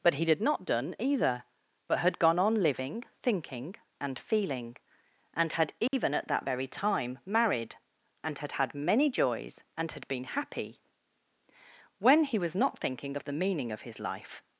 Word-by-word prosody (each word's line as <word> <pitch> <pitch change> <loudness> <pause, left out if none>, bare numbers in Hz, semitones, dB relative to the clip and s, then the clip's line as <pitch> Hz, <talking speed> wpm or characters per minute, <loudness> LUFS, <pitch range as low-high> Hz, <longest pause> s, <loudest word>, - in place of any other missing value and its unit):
But 170 - +6
he 165 +4 0
had 160 +4 +4
not 275 -6 +1
done 135 +7 0
either, 230 - +1 0.4
but - - +2
had 180 +3 +3
gone 165 +1 +5
on 210 +2 +4
living, 145 - 0 0.2
thinking, 170 - -2 0.2
and 135 -2 -4
feeling, 135 - -2 0.6
and 165 -1 +2
had 160 -2 +2
even 250 - +1
at - - -1
that - - 0
very 130 0 -1
time 130 -12 -1
married, 205 - +2 0.5
and 155 -2 -3
had 145 - -6
had 135 -1 0
many 215 - +4
joys 255 - -1
and 165 0 -1
had - - -9
been 130 - -3
happy, 290 - -5 1.2
when 295 +5 +8
he 265 -8 0
was 170 -2 -2
not - - +2
thinking 140 +2 -3
of 145 - -5
the 145 - -5
meaning 155 - -1
of 110 - -7
his - - -10
life. - - -7
165 Hz, 175 wpm, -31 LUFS, 135-210 Hz, 1.2 s, when